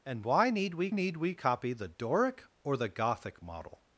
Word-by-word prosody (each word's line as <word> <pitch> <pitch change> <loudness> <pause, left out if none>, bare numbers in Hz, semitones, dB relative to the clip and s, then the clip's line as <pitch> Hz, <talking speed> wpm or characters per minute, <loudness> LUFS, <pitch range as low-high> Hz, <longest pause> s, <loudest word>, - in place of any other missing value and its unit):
And 120 -5 -8
why 210 - +6
need 200 -5 0
we 175 +3 -1
need 190 -4 0
we 170 +3 -1
copy 125 -6 0
the 105 -6 -8
Doric 230 - 0 0.2
or 140 -2 +1
the 120 -5 -2
Gothic 90 - -3
model? 85 -2 -14
140 Hz, 195 wpm, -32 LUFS, 115-190 Hz, 0.2 s, why